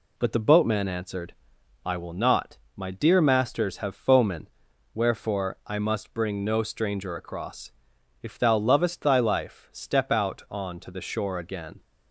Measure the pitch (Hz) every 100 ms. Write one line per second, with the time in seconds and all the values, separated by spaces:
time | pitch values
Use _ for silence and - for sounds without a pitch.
0 | _ _ 120 117 110 165 117 104 98 90
1 | 92 92 85 - _ _ _ _ 90 87
2 | 85 87 123 110 - - _ - 95 95
3 | 151 185 147 131 127 - 104 - 101 -
4 | - 131 107 82 - _ _ _ _ 110
5 | 120 113 - 101 95 - - 104 107 107
6 | - - 110 101 101 110 110 - 107 101
7 | 92 85 - 92 80 - - _ _ _
8 | _ _ 113 - 120 110 107 143 170 -
9 | 147 131 117 90 78 - - - - 139
10 | 127 113 101 - - 104 95 87 - 92
11 | - - 101 90 85 92 80 - _ _
12 | _